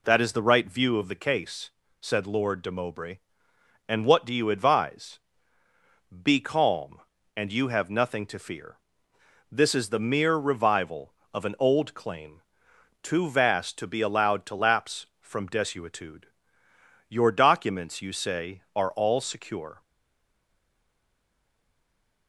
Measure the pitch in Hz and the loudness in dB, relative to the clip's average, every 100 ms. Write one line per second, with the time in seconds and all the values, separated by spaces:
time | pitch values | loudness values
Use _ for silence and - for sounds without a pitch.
0 | - 113 117 117 110 123 104 110 127 110 | 6 4 4 0 4 4 4 -2 0 0
1 | 92 98 - 123 85 - - _ _ _ | -2 -6 -2 -2 -4 -14 -14 _ _ _
2 | - 110 95 104 101 92 92 90 87 82 | -2 -2 0 -2 -2 -2 -6 -6 -8 -8
3 | 85 95 _ _ _ _ _ _ - 110 | -14 -14 _ _ _ _ _ _ -4 0
4 | 113 165 117 123 107 101 123 147 76 - | 4 4 4 -2 -2 2 4 4 0 -10
5 | - - _ _ _ _ _ _ _ _ | -20 -20 _ _ _ _ _ _ _ _
6 | _ 90 90 139 - 160 135 85 69 - | _ -2 2 2 2 2 2 2 -6 -18
7 | _ _ _ - 104 113 131 113 90 107 | _ _ _ -8 -4 -2 0 0 0 0
8 | 123 107 101 95 - 80 78 - _ _ | 0 -2 -8 -12 -12 -12 -14 -20 _ _
9 | _ _ _ _ _ 110 147 135 107 113 | _ _ _ _ _ 2 2 2 -2 -2
10 | 113 143 160 160 143 123 110 104 85 78 | 0 0 2 0 -2 2 2 2 -2 -10
11 | 69 _ _ 104 101 104 131 143 151 - | -14 _ _ -6 -6 0 2 2 0 -8
12 | 113 82 78 80 _ _ _ _ _ _ | -10 -10 -14 -20 _ _ _ _ _ _
13 | - 160 170 131 120 90 - - 104 110 | -4 -2 0 2 4 2 -2 -10 -8 -2
14 | 107 107 104 101 - 98 110 113 - - | 0 2 2 0 -4 0 2 2 -2 -14
15 | - _ _ 113 92 107 101 90 85 - | -16 _ _ -8 -4 -4 -4 -6 -12 -14
16 | 82 78 _ _ _ _ _ _ _ _ | -16 -18 _ _ _ _ _ _ _ _
17 | _ 110 117 98 135 170 113 95 82 - | _ 2 2 6 6 6 0 -6 -8 -10
18 | 95 95 104 87 85 95 _ 104 95 - | -8 -6 -4 -4 -6 -12 _ -2 -2 0
19 | 107 123 - - - 101 78 - _ _ | 0 0 -2 -12 -10 -10 -10 -16 _ _
20 | _ _ _ _ _ _ _ _ _ _ | _ _ _ _ _ _ _ _ _ _
21 | _ _ _ _ _ _ _ _ _ _ | _ _ _ _ _ _ _ _ _ _
22 | _ _ | _ _